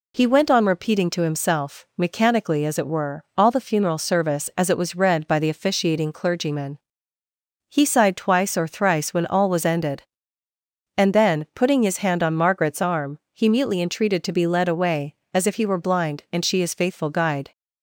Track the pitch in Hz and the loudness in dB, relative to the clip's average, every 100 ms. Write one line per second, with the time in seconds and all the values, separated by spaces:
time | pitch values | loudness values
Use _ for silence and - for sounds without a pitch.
0 | _ - 247 269 302 247 202 180 - 202 | _ 0 4 4 4 4 4 0 0 0
1 | 175 180 165 160 - 160 143 - _ - | 0 -2 -2 -2 -2 -2 -4 -12 _ -4
2 | 175 - 226 233 - 151 151 156 135 160 | -4 0 0 0 0 -2 0 -4 -4 -4
3 | 147 143 _ - 214 254 - 208 190 156 | -4 -8 _ 2 2 2 -2 0 0 -2
4 | - 175 156 147 - - 180 - 175 175 | 0 0 0 -2 -4 -2 0 0 -2 0
5 | 190 165 156 156 156 151 190 - 175 160 | 2 2 0 0 0 -2 -4 -2 -2 0
6 | 156 - 175 175 156 147 139 143 _ _ | -4 -2 -4 -2 -4 -4 -6 -12 _ _
7 | _ _ _ _ _ _ _ - 285 254 | _ _ _ _ _ _ _ 0 2 4
8 | 208 185 - 180 196 - 160 - 196 160 | 4 2 0 0 0 -2 -4 -2 0 0
9 | 151 175 170 190 196 175 165 170 156 139 | -2 -4 0 0 2 0 0 -2 -4 -6
10 | _ _ _ _ _ _ _ _ _ - | _ _ _ _ _ _ _ _ _ 0
11 | 196 208 214 156 156 - 254 277 214 - | 4 4 2 0 -6 -2 2 4 2 0
12 | 196 175 165 160 170 185 156 - 180 165 | -2 0 0 2 0 2 -2 0 -2 -2
13 | 143 151 _ _ 220 226 262 185 175 - | -6 -10 _ _ 2 2 0 -2 -2 -2
14 | 208 185 - 175 170 175 180 165 180 151 | -2 -2 -2 -2 0 0 0 0 0 -2
15 | 143 _ _ 185 190 214 214 185 175 180 | -6 _ _ -2 -2 -2 -2 -2 0 -2
16 | 160 147 _ 175 - 185 170 - 185 - | -2 -6 _ -6 -2 -2 -2 -2 -4 -4
17 | 156 170 165 143 135 _ _ _ | -4 -2 -2 -4 -8 _ _ _